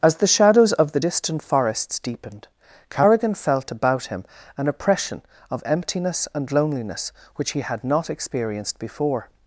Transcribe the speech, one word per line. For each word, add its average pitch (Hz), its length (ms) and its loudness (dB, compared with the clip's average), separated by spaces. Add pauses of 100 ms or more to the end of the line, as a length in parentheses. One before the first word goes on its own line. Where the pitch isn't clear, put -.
As 160 120 6
the - 120 0
shadows 214 460 6
of 151 200 2
the 147 60 2
distant 160 440 -2
forests - 580 -2
deepened, - 480 -12 (420)
Carrigan 214 460 4
felt 135 340 -2
about 127 360 0
him 95 180 -8 (340)
an 139 120 0
oppression - 520 -2 (280)
of 127 160 -6
emptiness 175 720 -4
and 135 160 -4
loneliness 139 600 -2 (220)
which - 180 -4
he 139 100 -4
had 117 220 -6
not 147 240 0
experienced 113 720 -6
before. 131 500 -4 (180)